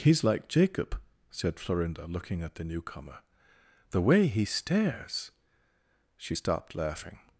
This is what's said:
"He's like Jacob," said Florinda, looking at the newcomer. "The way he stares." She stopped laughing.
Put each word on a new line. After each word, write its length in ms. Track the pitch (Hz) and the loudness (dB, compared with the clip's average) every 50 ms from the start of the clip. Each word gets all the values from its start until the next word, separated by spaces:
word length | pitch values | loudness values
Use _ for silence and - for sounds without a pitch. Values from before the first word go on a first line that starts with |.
"He's 220 | - 143 165 - - | 8 6 6 6 4
like 240 | 110 107 - - | 2 2 2 -2
Jacob," 520 | - - - 185 185 - - - - - - - _ _ _ _ _ | 0 4 4 4 4 2 -4 -4 -4 -6 -8 -8 _ _ _ _ _
said 300 | - - - 87 78 - | -8 -2 -2 -2 -2 -4
Florinda, 480 | - - 92 87 85 82 80 - - | -4 -2 0 0 0 -2 -4 -8 -8
looking 340 | 82 87 90 - - 101 87 | -6 -8 -8 -6 -4 -6 -6
at 140 | 82 80 _ | -6 -8 _
the 80 | - 85 | -8 -8
newcomer. 560 | 82 82 85 - - - - 71 71 67 - _ _ _ _ _ _ _ _ _ _ _ _ _ _ | -6 -6 -8 -8 -8 -14 -14 -14 -16 -18 -18 _ _ _ _ _ _ _ _ _ _ _ _ _ _
"The 100 | - 95 | 0 2
way 280 | 90 107 165 208 202 | 4 6 6 6 6
he 180 | 143 98 110 104 | 4 2 0 0
stares." 840 | - - - - - 170 208 220 180 113 - - - - - - - _ _ _ _ _ _ _ _ _ _ _ _ _ _ _ _ _ | 0 -2 -6 -2 0 0 2 2 0 -2 -4 -12 -10 -10 -12 -12 -12 _ _ _ _ _ _ _ _ _ _ _ _ _ _ _ _ _
She 200 | _ - - - | _ -8 -6 -6
stopped 420 | - _ 95 82 - - - - | -4 _ -2 -2 -2 -4 -8 -6
laughing. 440 | - 78 78 78 - - 82 98 - _ _ _ | -4 -4 -4 -4 -6 -12 -14 -16 -18 _ _ _